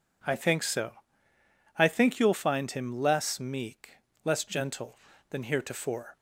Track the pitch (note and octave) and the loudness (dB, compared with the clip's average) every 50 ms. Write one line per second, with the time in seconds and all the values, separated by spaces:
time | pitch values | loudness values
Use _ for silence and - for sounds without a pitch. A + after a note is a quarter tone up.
0 | _ _ _ _ - - C3+ - - E3+ D#3+ D#3+ - - - B2+ A2+ A#2 - - | _ _ _ _ -4 -4 -4 2 2 2 2 2 0 -2 -2 -2 -4 -4 -8 -18
1 | _ _ _ _ _ _ _ _ _ _ _ _ _ _ _ - D#3+ D#3+ - - | _ _ _ _ _ _ _ _ _ _ _ _ _ _ _ 4 4 4 6 4
2 | B3 B3+ - - A#3 G#3 F#3 - - D#3 C#3 C3+ C#3 B2 - C3+ B2+ A#2+ A#2+ A#2+ | 4 4 4 4 4 4 4 4 2 2 2 2 -2 -4 -4 -6 -6 -4 -4 0
3 | C3+ C#3+ D3+ D3+ - - - - B2+ B2+ C3+ C3+ B2 G#2+ G#2 _ - - - _ | 2 2 2 2 0 -4 -6 -6 -6 -6 -4 -6 -6 -8 -10 _ -20 -20 -20 _
4 | _ _ _ _ _ D#3+ D#3+ - - - - D3 C3+ C#3 - - A#2 - - _ | _ _ _ _ _ -2 -2 -2 -2 -4 -4 -4 -4 -4 -6 -8 -10 -12 -14 _
5 | _ - - - _ _ - C#3 A#2+ A2 D3 C3+ - - A#2+ - - C#3 A#2+ A#2 | _ -20 -20 -20 _ _ -8 -8 -2 0 -2 -2 -2 -4 -10 -6 -4 -4 -4 -4
6 | A#2 - - _ | -8 -12 -18 _